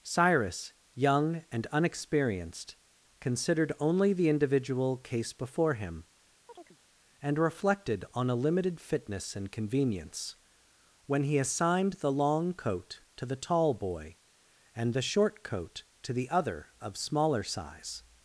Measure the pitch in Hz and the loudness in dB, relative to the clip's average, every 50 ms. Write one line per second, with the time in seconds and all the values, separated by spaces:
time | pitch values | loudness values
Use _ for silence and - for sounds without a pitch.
0 | _ - - 175 170 180 175 139 107 92 - - - - _ _ _ _ _ 123 | _ -2 2 4 6 6 6 4 2 0 -4 -8 -12 -14 _ _ _ _ _ 2
1 | 131 139 139 143 147 160 165 165 - _ - 113 110 - - 151 170 165 - - | 4 4 6 4 4 2 -2 -4 -8 _ -4 -4 -4 0 0 2 2 2 0 -4
2 | - _ 160 147 139 120 101 90 85 82 - - - - - _ _ _ _ _ | -6 _ 2 2 2 2 0 -2 -4 -8 -10 -12 -16 -16 -18 _ _ _ _ _
3 | _ _ _ _ - 131 123 123 - - 170 160 160 143 156 - 143 156 170 185 | _ _ _ _ -2 -2 -2 0 0 0 2 2 2 0 0 0 2 2 4 4
4 | 196 202 196 175 180 156 151 147 143 131 139 139 123 127 131 127 131 131 131 123 | 4 4 4 4 4 4 4 4 4 4 4 2 2 0 0 0 2 0 0 -2
5 | - - 127 117 110 - - - 147 135 - - 165 156 139 104 104 87 85 80 | -6 -4 -4 -4 -4 -4 -6 -8 -10 -6 0 2 2 2 2 -2 -4 -8 -8 -10
6 | 82 _ _ _ _ _ _ _ _ - 466 359 339 _ 165 _ _ _ _ _ | -12 _ _ _ _ _ _ _ _ -20 -20 -20 -20 _ -20 _ _ _ _ _
7 | _ _ _ _ - 143 147 151 165 160 156 - - 196 202 196 - - 110 95 | _ _ _ _ -2 -2 2 2 2 0 0 0 0 0 0 0 0 -4 -4 -4
8 | - - - 120 127 127 123 120 127 151 170 185 180 185 170 156 - - 156 147 | -4 -8 -4 -2 0 0 0 0 2 2 2 2 0 -2 -4 -6 -4 -4 -4 -4
9 | - - 101 95 - - - 104 98 95 - 113 110 104 123 139 139 123 104 90 | -2 -6 -8 -8 -8 -8 -8 -8 -8 -8 -6 -6 -4 -2 0 2 2 2 0 -4
10 | 73 82 - - - - - _ _ _ _ _ _ _ _ _ _ _ _ _ | -8 -12 -12 -12 -12 -12 -14 _ _ _ _ _ _ _ _ _ _ _ _ _
11 | _ - 139 139 143 139 151 139 135 - - - 170 170 175 185 190 196 180 - | _ -2 0 0 2 2 2 2 2 0 0 0 2 2 2 2 2 0 -2 0
12 | - 143 139 139 143 147 151 156 170 180 175 - - 120 95 90 - _ - - | -2 0 2 2 2 2 2 2 0 -2 -4 -4 -2 -2 -2 -2 -6 _ -18 -18
13 | _ _ _ - 131 123 135 131 - - 175 165 165 156 123 98 101 95 87 80 | _ _ _ -12 -6 -6 -6 -8 -2 0 2 4 4 2 2 0 -2 -4 -4 -6
14 | 76 80 85 _ _ _ _ _ _ _ _ _ _ _ _ 113 117 120 117 131 | -8 -14 -18 _ _ _ _ _ _ _ _ _ _ _ _ -2 -2 0 0 0
15 | 123 - - 202 208 208 - - _ - 113 92 85 - _ - - _ _ _ | -2 0 2 2 2 2 0 -6 _ -6 -6 -6 -6 -8 _ -18 -18 _ _ _
16 | - - 123 123 123 123 160 180 165 120 87 76 73 - _ _ 113 107 98 - | -10 -6 -4 -4 -2 0 0 0 0 0 -6 -6 -12 -16 _ _ -12 -12 -8 -8
17 | - - 151 147 151 160 143 107 95 - - - 82 73 - - - - - - | -8 -2 0 0 2 2 0 -2 -2 -4 -8 -8 -8 -10 -14 -14 -14 -14 -14 -14
18 | - _ _ _ | -16 _ _ _